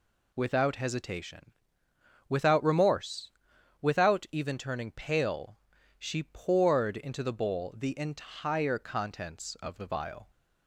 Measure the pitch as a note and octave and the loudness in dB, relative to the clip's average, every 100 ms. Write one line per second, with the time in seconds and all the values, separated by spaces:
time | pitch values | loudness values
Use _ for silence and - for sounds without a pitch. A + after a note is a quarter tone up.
0 | _ _ _ - B2 C3 C#3+ C3 B2+ A#2+ | _ _ _ -6 0 2 2 0 -4 -4
1 | - F2+ - E2 - _ _ _ _ _ | -4 -8 -8 -16 -20 _ _ _ _ _
2 | _ _ _ C#3 D3+ D#3 D#3 D#3+ G3 - | _ _ _ 2 4 6 6 6 6 4
3 | - - - _ _ _ _ _ D3 D3 | -2 -12 -14 _ _ _ _ _ 0 6
4 | F#3+ G3 - D#3 C#3+ C3+ C3+ B2 A2+ - | 6 4 -2 -4 -4 -6 -6 -6 -6 -8
5 | - D#3 A#2+ D#2 - A2 _ _ _ _ | -2 0 0 -2 -8 -18 _ _ _ _
6 | - D#3+ D3+ - - F#3 F3+ C#3+ A2 G#2+ | -6 -6 -6 -8 2 4 6 4 2 -4
7 | C3 C3 B2+ A2+ G#2+ F#2 F2+ A2 C3+ C#3 | -8 -4 -4 0 -2 0 -4 -4 -4 -2
8 | D3+ D3 - - D3+ D#3+ D3 A#2+ - A#2 | -6 -6 -12 -8 -4 0 0 -2 -2 -4
9 | G#2 - F2 - - - E2 - F#2+ D#2+ | -4 -6 -10 -10 -12 -10 -10 -10 -6 -4
10 | D#2 - - _ _ _ | -4 -10 -18 _ _ _